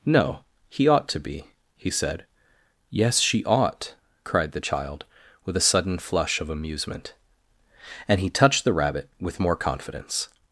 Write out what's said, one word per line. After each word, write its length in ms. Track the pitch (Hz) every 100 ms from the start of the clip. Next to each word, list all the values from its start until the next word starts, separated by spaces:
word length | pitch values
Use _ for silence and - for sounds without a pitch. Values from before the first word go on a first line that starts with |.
"No, 340 | 147 156 76 - _ _ _
he 200 | - 139
ought 200 | 147 -
to 100 | -
be," 260 | 73 71 - _ _
he 160 | _ 92
said. 340 | - - - - _ _ _ _ _ _
"Yes, 300 | - 113 -
she 260 | - 110
ought!" 480 | - 120 120 - - - _ _
cried 280 | - 92 76
the 80 | 76
child, 440 | - 71 69 73 - _ - _
with 120 | - 90
a 60 |
sudden 360 | - 92 92 90
flush 420 | - 87 78 -
of 100 | 78
amusement. 640 | 78 78 76 - - - - _ _ _ _ _ _ - - -
And 120 | 98
he 100 | 95
touched 340 | - 139 -
the 100 | 123
rabbit 360 | 80 73 71 - _
with 200 | 90 -
more 160 | 90 82
confidence. 760 | - 65 - 67 - - - _ _